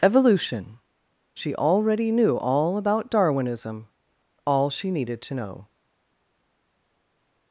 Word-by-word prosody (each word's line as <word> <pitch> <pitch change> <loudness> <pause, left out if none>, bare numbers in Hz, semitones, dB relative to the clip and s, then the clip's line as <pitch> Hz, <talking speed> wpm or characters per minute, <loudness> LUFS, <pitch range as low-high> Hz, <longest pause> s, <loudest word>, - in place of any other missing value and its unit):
Evolution! 190 - +3 0.6
She - - -5
already 215 +8 +1
knew 230 -1 +3
all 150 +9 0
about 210 +3 -1
Darwinism, 125 - -1 0.6
all 140 0 +2
she 190 +7 -3
needed 125 -10 -4
to 135 - -6
know. 105 -5 -9
150 Hz, 95 wpm, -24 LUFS, -, 0.6 s, Evolution